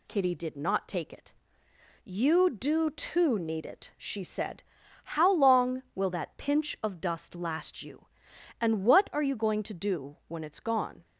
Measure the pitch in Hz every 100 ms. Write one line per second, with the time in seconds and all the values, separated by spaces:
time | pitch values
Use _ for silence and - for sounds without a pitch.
0 | - 208 180 165 165 139 160 208 - 185
1 | 160 - - _ _ _ _ _ _ _
2 | - 185 269 349 370 220 269 320 320 -
3 | - 339 330 214 160 160 - - - _
4 | - 208 175 - 143 - _ _ _ -
5 | - - 349 349 269 254 247 254 - -
6 | 190 170 - - - 294 294 - 214 175
7 | 175 165 - 175 170 156 - - 143 135
8 | _ _ _ - - - 226 220 196 330
9 | - 294 285 240 220 214 208 175 202 175
10 | 139 147 _ 165 156 - 226 226 104 -
11 | _